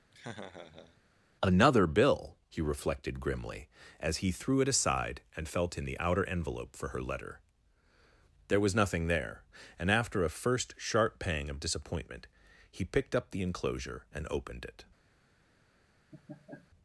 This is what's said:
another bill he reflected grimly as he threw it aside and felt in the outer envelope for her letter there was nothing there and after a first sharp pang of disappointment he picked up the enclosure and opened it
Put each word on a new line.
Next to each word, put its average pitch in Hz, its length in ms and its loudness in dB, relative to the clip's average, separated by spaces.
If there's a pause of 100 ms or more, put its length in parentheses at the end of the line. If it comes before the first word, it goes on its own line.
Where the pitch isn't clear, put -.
(1400)
another 98 440 8
bill 101 500 4 (140)
he - 100 -6
reflected 73 600 -2
grimly 58 500 -6 (280)
as 80 200 -2
he 95 120 0
threw 135 300 0
it 135 80 2
aside 65 540 0 (160)
and 78 100 -6
felt 87 320 -2
in 71 80 -6
the 67 140 -6
outer 90 260 2
envelope 67 500 -6
for - 140 -8
her 62 120 -6
letter 53 400 -8 (1040)
there 101 120 6
was 101 140 4
nothing 95 320 2
there 67 400 -2 (320)
and 85 140 0
after 110 320 2
a 76 60 2
first - 480 -2
sharp - 420 2
pang 76 300 -2
of 71 100 -8
disappointment - 680 -8 (460)
he - 120 -6
picked - 300 0
up 123 160 -2
the 95 140 -4
enclosure 65 680 -4
and 73 200 -6
opened 62 340 -6
it - 200 -18 (2000)